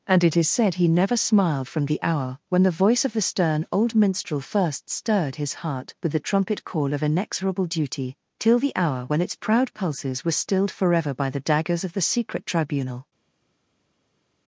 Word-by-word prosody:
And 185 -2 +5
it 170 -1 +4
is 165 -2 +4
said 210 -5 +2
he 175 -1 +3
never 185 +8 +3
smiled 175 - +2
from 150 0 -2
the 150 +1 -1
hour 135 -5 -2
when 180 0 +4
the 185 -4 +2
voice 225 +8 +4
of 265 - -2
the 220 - 0
stern 160 -4 +1
old 225 +3 +1
minstrel 190 -8 +1
first 170 0 -2
stirred 190 - -1
his 145 -1 -4
heart 140 -6 -6
with 165 -4 -1
the 155 - 0
trumpet 195 +5 -1
call 145 -4 -2
of 145 +1 -2
inexorable 185 +4 -1
duty, 145 -5 -4 0.2
till 230 +2 +4
the 280 +2 -1
hour 140 -9 0
when 150 +6 0
its 180 - -3
proud 240 +4 +1
pulses 140 -9 -4
were 165 - 0
stilled 195 +4 +1
forever 170 -6 +1
by 135 +1 -2
the 140 0 -5
daggers 160 +4 0
of 180 - -5
the 195 - -2
secret 235 +7 0
tribunal. 140 -6 -3
170 Hz, 190 wpm, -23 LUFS, 145-195 Hz, 0.2 s, And